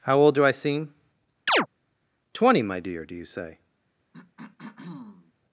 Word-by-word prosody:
How 135 +1 +1
old 145 +1 +6
do 145 - +2
I 140 - +5
seem? 150 +3 -5 1.4
Twenty, - - +3
my 95 -3 -6
dear, 85 -3 -11
do 90 - -18
you 85 -1 -15
say?' 80 -2 -14
125 Hz, 120 wpm, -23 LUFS, 85-145 Hz, 1.4 s, old